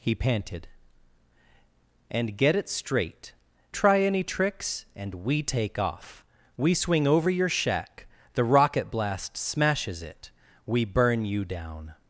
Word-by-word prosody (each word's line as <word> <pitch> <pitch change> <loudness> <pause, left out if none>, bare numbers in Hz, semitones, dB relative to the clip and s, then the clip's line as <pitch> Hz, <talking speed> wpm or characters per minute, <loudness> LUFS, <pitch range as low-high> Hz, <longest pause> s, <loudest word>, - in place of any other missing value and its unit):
He 115 - 0
panted: 100 -10 -3 1.4
"And 115 -2 -3
get 140 +9 +4
it 200 - -1
straight! - - -3 0.4
Try 195 -2 +4
any 195 -1 +1
tricks 195 +2 -3
and 100 -1 -9
we 135 +12 -1
take 115 -6 -2
off! - - -5 0.3
We 160 +8 +3
swing 165 -3 +2
over 160 +5 +4
your 185 0 +1
shack! - - -2 0.3
The 125 - +3
rocket 140 +3 +4
blast 105 -4 -4
smashes 150 - 0
it! 75 - -15 0.4
We 115 +1 0
burn 115 +1 +2
you 100 0 -2
down! 80 -3 -10
125 Hz, 135 wpm, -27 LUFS, 100-160 Hz, 1.4 s, get